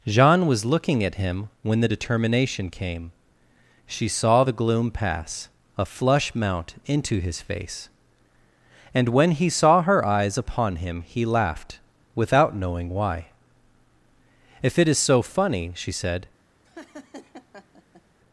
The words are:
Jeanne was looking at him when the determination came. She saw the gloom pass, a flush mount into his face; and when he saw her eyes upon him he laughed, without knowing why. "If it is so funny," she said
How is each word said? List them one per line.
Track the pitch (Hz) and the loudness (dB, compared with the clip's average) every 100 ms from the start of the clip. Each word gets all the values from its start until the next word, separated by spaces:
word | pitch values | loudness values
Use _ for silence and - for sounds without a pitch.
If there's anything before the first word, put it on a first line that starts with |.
| - | 0
Jeanne | 104 139 180 170 | 4 6 6 2
was | 113 | 0
looking | 113 160 - 131 | 0 0 0 0
at | 95 | 0
him | - 95 90 104 _ | -2 -4 -4 -8 _
when | 110 113 | -2 2
the | |
determination | 117 107 - 117 113 120 131 - 92 | 2 -2 -2 0 2 0 0 -4 -8
came. | - 92 85 85 _ _ _ _ _ _ _ | -6 -8 -8 -10 _ _ _ _ _ _ _
She | - - 110 | -16 -6 -4
saw | - 113 117 | 0 4 4
the | 135 | 4
gloom | 113 113 113 117 | 2 0 2 0
pass, | - 101 82 82 - - _ _ - | -2 -4 -4 -8 -12 -14 _ _ -6
a | |
flush | 98 - 127 143 - | -6 -2 2 2 0
mount | 120 104 90 82 - | -4 -2 -2 -6 -16
into | - 143 - 104 | -4 -4 0 -2
his | 90 - | -2 -8
face; | - 92 92 - - _ _ _ _ _ _ _ _ - - | -8 -8 -8 -14 -16 _ _ _ _ _ _ _ _ -20 -4
and | 127 120 | 0 2
when | 123 170 | 4 4
he | 151 175 | 2 0
saw | - 156 175 | 4 6 6
her | 170 196 | 4 2
eyes | 104 104 101 98 | 2 2 0 -2
upon | - - 110 87 | -4 -2 -2 -2
him | 90 85 82 | -6 -8 -8
he | 117 | -4
laughed, | 113 113 95 76 - - _ _ _ | 0 0 0 -4 -14 -20 _ _ _
without | - 110 135 156 | -4 2 4 4
knowing | 101 92 87 87 | 0 -4 -4 -6
why. | 92 104 82 82 _ _ _ _ _ _ _ _ _ _ _ _ - | -4 -2 -4 -10 _ _ _ _ _ _ _ _ _ _ _ _ -4
"If | 131 - | -2 2
it | 165 | 2
is | 139 | 2
so | - 127 | 4 2
funny," | - - 196 101 85 | 2 -2 0 -2 -6
she | 85 - | -8 -8
said | 92 90 87 - _ _ _ _ - - 302 - 277 - - _ 202 _ - _ 175 _ _ _ | -6 -4 -4 -8 _ _ _ _ -20 -18 -20 -18 -20 -20 -20 _ -20 _ -20 _ -20 _ _ _